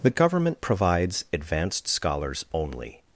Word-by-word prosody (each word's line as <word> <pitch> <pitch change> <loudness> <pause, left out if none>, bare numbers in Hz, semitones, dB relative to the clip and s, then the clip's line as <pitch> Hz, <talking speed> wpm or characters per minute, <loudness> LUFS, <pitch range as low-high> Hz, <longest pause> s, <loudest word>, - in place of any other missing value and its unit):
The 130 - +8
Government 170 +4 +3
provides 90 -1 +1
advanced 80 +4 -2
scholars 70 -2 -1
only. 70 -6 -6
90 Hz, 115 wpm, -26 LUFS, -, -, The